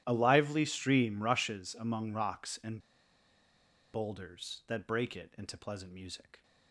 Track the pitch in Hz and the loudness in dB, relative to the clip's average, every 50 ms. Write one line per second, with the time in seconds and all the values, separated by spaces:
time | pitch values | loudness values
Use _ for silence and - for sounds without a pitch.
0 | _ 127 123 117 120 123 135 147 147 147 147 156 151 147 - - - 135 135 131 | _ 2 2 6 8 8 8 8 6 6 2 0 0 0 -2 -2 2 4 6 6
1 | 120 110 101 104 107 113 123 - - - 110 98 90 - - 120 113 117 113 110 | 6 4 0 -2 2 2 2 2 0 -2 -4 -8 -8 -12 -10 -6 -2 -2 -2 -2
2 | 110 110 107 110 107 98 90 - - - - - - 110 113 107 _ _ _ _ | -2 -4 -2 -2 -2 -2 -4 -6 -10 -10 -10 -8 -8 -10 -10 -10 _ _ _ _
3 | _ _ _ _ _ _ _ _ _ _ _ _ _ _ _ _ _ _ - 113 | _ _ _ _ _ _ _ _ _ _ _ _ _ _ _ _ _ _ -4 -4
4 | 107 104 104 92 95 85 87 - - - - - _ - 117 110 - - 110 117 | -4 -4 -6 -8 -12 -14 -12 -12 -12 -12 -12 -14 _ -6 -6 -6 -2 -2 0 0
5 | 123 120 - 92 82 82 - - 101 - - - - 104 104 95 95 92 90 92 | 0 -2 -4 -12 -12 -12 -14 -14 -12 -12 -12 -12 -10 -10 -8 -8 -10 -12 -12 -12
6 | 95 90 - - - _ - - _ _ _ _ _ _ | -12 -12 -12 -14 -16 _ -20 -20 _ _ _ _ _ _